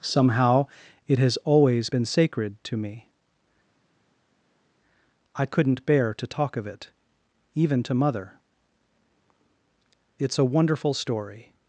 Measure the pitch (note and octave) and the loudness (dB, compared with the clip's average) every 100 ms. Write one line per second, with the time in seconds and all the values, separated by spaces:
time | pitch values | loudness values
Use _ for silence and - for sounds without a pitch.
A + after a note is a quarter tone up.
0 | - C#3+ B2+ A2+ B2 B2+ C#3+ - - _ | 0 2 4 4 4 2 0 -10 -20 _
1 | - C3 C3 - - D3+ C#3 A#2+ A2+ B2+ | -2 2 2 0 2 4 6 2 -2 -4
2 | A#2 - E3 - G#2 G2+ - A2+ G#2 A#2 | 0 0 0 0 -8 -10 -8 -6 -6 -12
3 | _ _ _ _ _ _ _ _ _ _ | _ _ _ _ _ _ _ _ _ _
4 | _ _ _ _ _ _ _ _ _ _ | _ _ _ _ _ _ _ _ _ _
5 | _ _ _ - C3+ - C3+ B2+ - D3 | _ _ _ -6 -2 0 0 0 2 2
6 | A#2 G#2 A#2 - C#3+ B2 G2+ F#2+ - _ | 2 -4 -10 -4 -4 -4 -10 -14 -20 _
7 | _ _ _ _ _ D3+ D#3+ C3+ A#2 B2+ | _ _ _ _ _ -2 0 0 0 0
8 | C#3+ A2+ F#2 _ _ _ _ _ _ _ | 0 -2 -12 _ _ _ _ _ _ _
9 | _ _ _ _ _ _ _ _ _ _ | _ _ _ _ _ _ _ _ _ _
10 | _ _ C3+ - C3 D3 D#3+ D#3 D3 C3+ | _ _ -4 0 2 2 2 0 -2 -4
11 | - A2 G2+ G#2 - _ | -4 -6 -6 -16 -20 _